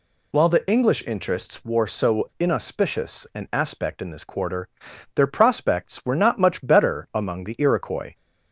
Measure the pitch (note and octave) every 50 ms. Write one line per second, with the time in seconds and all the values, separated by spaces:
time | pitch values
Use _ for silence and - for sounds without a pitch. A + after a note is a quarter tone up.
0 | _ _ _ _ _ _ - D3 D#3+ E3+ E3 D#3+ - - G#3+ B3 B3 A3+ D3+ -
1 | - A2+ A2+ G2 - - F#2 F#2 - - - - - A2+ A#2 A#2 A2 G#2 - -
2 | C3 A#2+ A2 A2 - - _ _ E3+ F3+ D#3 A#2+ - - - - G3+ - - -
3 | - - - - - - _ G#2+ G2 _ - C3 D#3 - - _ F2+ D#2 - -
4 | G2 F2+ D#2+ D2+ - - - G2 F#2 F2 F2+ F2+ F#2 _ _ _ - - - -
5 | - _ _ - C#3 C3+ - - G#3+ B3+ A#3 - - - F2+ F2 _ - - -
6 | _ B2 C3 D#3 G3 A#3 - - F#3 F#3 F3+ - - A#2+ D3 - - G2+ D2+ D2
7 | - _ - A2 G#2 F#2+ F2 F2+ F2+ G#2+ A#2 - C#3+ C#3+ A#2+ G2 - - E2 D2
8 | - - - _ _ _ _ _ _ _